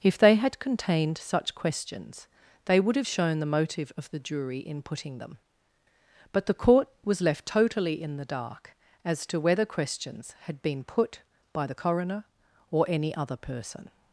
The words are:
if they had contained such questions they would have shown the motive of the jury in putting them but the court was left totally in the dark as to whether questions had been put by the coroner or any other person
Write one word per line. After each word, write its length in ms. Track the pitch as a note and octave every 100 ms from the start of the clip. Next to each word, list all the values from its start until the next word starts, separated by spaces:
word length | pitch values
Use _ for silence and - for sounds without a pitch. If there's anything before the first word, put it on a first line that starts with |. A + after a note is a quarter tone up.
if 160 | G3 -
they 180 | G#3+
had 240 | G#3+ C4 -
contained 580 | C4+ B3 - E3 D#3 D#3
such 380 | - F3 -
questions 720 | - E3 - - - - - - _ _ _
they 140 | - F#3
would 160 | G3
have 120 | B3+
shown 340 | B3 - E3+ D#3
the 60 |
motive 480 | D3+ D3+ D#3 - C#3+ -
of 140 | -
the 80 | D#3
jury 400 | - D3 C3 C3
in 240 | - D3
putting 360 | - D3+ D3+ B2+
them 200 | - - _ _ _ _ _ _ _ _ -
but 140 | G3 -
the 60 |
court 360 | F#3+ - B3+ - _
was 160 | G3+ G3
left 260 | F3 D3 -
totally 540 | G#3+ A3+ A3 E3+ D#3
in 160 | D#3+ C#3+
the 80 |
dark 500 | C3+ C3+ A#2+ - - _ _ _
as 200 | F3 D#3+ -
to 140 | E3+
whether 240 | D#3+ F#3
questions 720 | G#3+ - C#3 - - A#2+ - -
had 200 | - D3
been 220 | D#3 C#3
put 380 | C3 - A3+ - _ _ _
by 140 | D#3 C3+
the 80 |
coroner 500 | D#3 F3 E3+ F3+ G3+ - _ _ _ _
or 140 | D#3 E3
any 260 | D#3+ D#3
other 220 | D#3 C#3 B2+
person 540 | - B2 - - - _ _